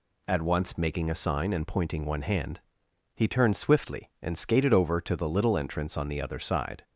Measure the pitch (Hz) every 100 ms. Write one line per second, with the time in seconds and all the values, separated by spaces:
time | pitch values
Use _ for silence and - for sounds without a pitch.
0 | _ _ - 90 80 87 92 - 80 85
1 | 82 80 - 71 90 90 78 101 85 80
2 | 76 76 73 98 - - _ _ _ _
3 | _ _ 117 127 120 101 - 147 - 65
4 | - _ - 82 - 120 135 104 80 85
5 | - 82 80 90 117 90 69 - 76 -
6 | 73 73 67 62 - 82 - 52 _